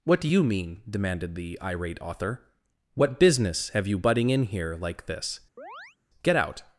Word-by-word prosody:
"What 175 +3 +5
do 165 - -3
you 180 +1 +5
mean?" 95 -4 -3
demanded 90 -4 -4
the 85 -1 -9
irate 90 -3 -6
author. - - -6 0.5
"What 140 -2 +2
business 125 - +5
have 105 -2 0
you 100 -2 -1
butting 115 +5 +3
in 135 +1 +3
here 85 -8 -5
like 85 -1 -8
this? - - -5 0.8
Get - - +4
out!" - - 0
100 Hz, 170 wpm, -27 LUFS, 85-130 Hz, 0.8 s, What